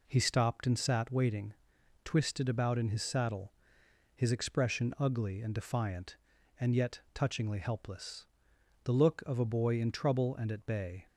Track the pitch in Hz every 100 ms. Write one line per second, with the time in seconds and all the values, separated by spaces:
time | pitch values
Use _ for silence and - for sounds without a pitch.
0 | _ 127 - 131 117 - 127 120 - 117
1 | 113 127 127 104 104 - _ _ _ _
2 | - 160 - - 127 120 120 120 113 110
3 | - 135 117 101 98 _ _ _ _ _
4 | _ - 120 120 - - 123 - 120 -
5 | 139 120 104 98 110 107 - 123 110 90
6 | 92 - _ _ _ _ 123 120 123 -
7 | _ - 135 - 110 104 101 110 - 92
8 | - - - _ _ _ _ _ - 123
9 | 160 - - 123 117 117 117 120 117 -
10 | 147 131 127 135 113 107 - 107 92 92
11 | -